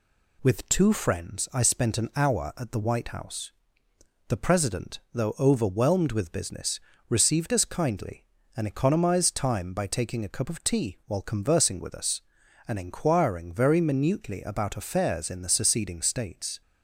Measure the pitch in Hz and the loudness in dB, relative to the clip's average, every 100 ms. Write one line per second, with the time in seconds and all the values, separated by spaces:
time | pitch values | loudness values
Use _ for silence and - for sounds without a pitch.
0 | _ _ _ _ 131 - - - 202 208 | _ _ _ _ 2 2 0 6 6 6
1 | - 87 85 95 - 131 117 - 120 - | 0 -2 -4 -8 -4 2 2 4 0 2
2 | 110 - 143 104 73 - 120 110 110 117 | -2 2 2 2 -4 -8 -6 -2 0 -2
3 | - 90 92 - - _ _ _ _ _ | -4 -10 -10 -12 -12 _ _ _ _ _
4 | _ _ _ 117 - 180 139 92 - - | _ _ _ -4 2 2 2 -2 -8 -16
5 | _ 120 107 - 135 135 110 95 131 185 | _ -2 -2 4 4 4 2 2 2 4
6 | 156 110 90 95 90 - - - - _ | 2 -2 -4 -6 -8 -6 -6 -8 -12 _
7 | _ 117 - 156 165 240 - - 151 95 | _ 2 4 2 0 0 0 0 -2 -2
8 | 85 - _ _ _ - 107 - 135 160 | -8 -12 _ _ _ -6 -6 2 2 4
9 | 175 180 175 - 131 110 87 92 101 - | 4 4 2 0 -2 0 -4 -6 -4 -4
10 | 120 120 104 - 127 170 - 233 123 - | -4 -4 -6 -6 -6 -4 -2 -2 -2 -8
11 | _ 101 - 104 104 165 - 92 80 82 | _ -6 -2 -2 2 4 2 -2 -10 -6
12 | - - _ _ _ _ - 104 90 - | -6 -6 _ _ _ _ -8 -6 -6 -2
13 | 151 170 143 85 85 85 131 165 160 135 | 2 4 2 0 -8 2 4 4 2 2
14 | 147 202 - 95 - 104 101 - - 185 | 2 0 -6 -8 -6 -4 -4 -4 -4 0
15 | 170 82 - 90 90 - 104 123 101 85 | 0 -2 -4 -8 -2 0 2 0 -2 -2
16 | - 127 101 - - - _ _ | -2 -2 -8 -8 -10 -10 _ _